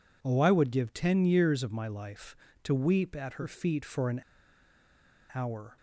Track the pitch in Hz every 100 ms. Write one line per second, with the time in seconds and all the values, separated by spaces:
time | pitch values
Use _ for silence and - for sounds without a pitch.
0 | _ _ 131 127 165 185 135 127 120 -
1 | 175 185 180 180 170 139 123 110 110 101
2 | 104 101 - - - _ - 135 143 190
3 | 185 147 135 - 147 - 180 151 - -
4 | 127 123 - _ _ _ _ _ _ _
5 | _ _ _ 131 123 113 110 -